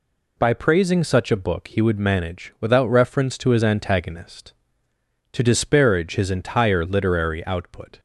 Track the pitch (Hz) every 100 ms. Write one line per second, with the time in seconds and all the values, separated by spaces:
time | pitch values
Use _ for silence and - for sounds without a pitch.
0 | _ _ _ _ 117 117 - 165 185 180
1 | 160 127 - 101 92 82 - - 113 104
2 | 101 98 82 90 - _ 92 123 120 123
3 | 123 - 131 - 131 117 110 107 - 92
4 | 85 85 - - - _ _ _ _ _
5 | _ _ _ - 120 113 - 147 131 90
6 | 85 - 95 92 - 123 113 92 85 98
7 | 95 87 82 80 87 92 - - - -